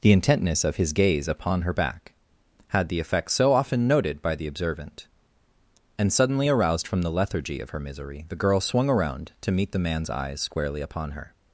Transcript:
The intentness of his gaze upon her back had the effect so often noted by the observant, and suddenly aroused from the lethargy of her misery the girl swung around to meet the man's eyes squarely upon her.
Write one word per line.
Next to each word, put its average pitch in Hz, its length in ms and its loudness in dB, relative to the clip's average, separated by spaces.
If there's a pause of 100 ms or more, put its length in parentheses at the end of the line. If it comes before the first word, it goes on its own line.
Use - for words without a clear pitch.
The 107 100 8
intentness 90 520 4
of 78 140 0
his 80 160 0
gaze 80 340 2
upon 90 340 -2
her 87 120 -2
back - 400 -6 (560)
had 92 200 0
the 85 100 -2
effect 82 320 -2
so 135 220 4
often 123 340 2
noted 123 340 0
by 82 140 -2
the 78 120 -8
observant, 76 600 -6 (880)
and 101 140 2
suddenly 135 380 2
aroused 95 400 2
from 92 140 0
the 85 100 0
lethargy 82 480 -2
of - 100 -10
her 78 100 -8
misery 71 480 -12
the 92 80 -8
girl 98 240 2
swung 127 280 0
around 80 440 0 (100)
to - 100 0
meet 95 200 0
the 98 60 -2
man's 80 300 0
eyes 69 320 -6
squarely 73 400 -4
upon 73 320 -6
her. 71 220 -14 (200)